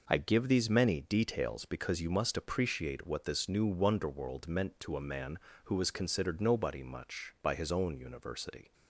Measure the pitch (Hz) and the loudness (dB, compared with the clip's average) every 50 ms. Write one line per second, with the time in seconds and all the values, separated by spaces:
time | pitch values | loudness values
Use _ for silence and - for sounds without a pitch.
0 | _ - - 76 80 - 110 113 127 131 131 123 113 110 107 117 127 117 85 71 | _ 2 0 2 4 4 4 4 6 6 4 4 4 6 6 6 6 6 4 2
1 | 69 - 104 107 113 - - - 64 58 57 55 - _ 90 - - - 90 80 | 0 0 2 2 2 2 0 -2 -2 -2 -2 -6 -6 _ -6 -4 -2 -2 -2 0
2 | 82 82 90 98 113 - - 98 - - - - 127 120 - - 82 73 67 65 | 0 0 0 2 0 0 -2 -4 -4 -4 0 0 0 0 0 -2 -4 -4 -4 -6
3 | - 85 76 73 - - 73 - - - 92 104 110 107 95 87 98 101 107 101 | -4 -4 -4 -2 -2 -2 -2 -2 -2 0 2 2 2 2 2 4 4 4 4 4
4 | 85 76 65 69 67 64 65 69 - 78 82 92 95 92 - _ - - 76 71 | 0 -2 -4 -4 -6 -6 -6 -8 -6 -2 0 0 0 -2 -4 _ -8 -6 -4 -4
5 | 71 71 69 69 131 131 82 - - - - - _ - 104 92 92 - - - | -4 -4 -6 -6 -6 -8 -10 -10 -12 -20 -20 -20 _ -2 0 0 0 -2 -2 -4
6 | 95 87 - - 92 87 82 80 104 117 120 113 98 73 69 67 65 64 64 62 | -4 -2 -2 -2 -2 -2 -2 0 2 2 2 2 0 -4 -4 -6 -10 -10 -10 -12
7 | - - - - - - _ _ - 76 69 - 82 73 85 92 95 85 73 64 | -12 -12 -12 -12 -12 -14 _ _ -2 -2 0 0 -2 0 0 0 0 0 -2 -6
8 | 64 62 64 58 - 62 58 - - - - - - _ _ _ _ | -8 -12 -12 -10 -10 -10 -10 -8 -10 -10 -12 -14 -20 _ _ _ _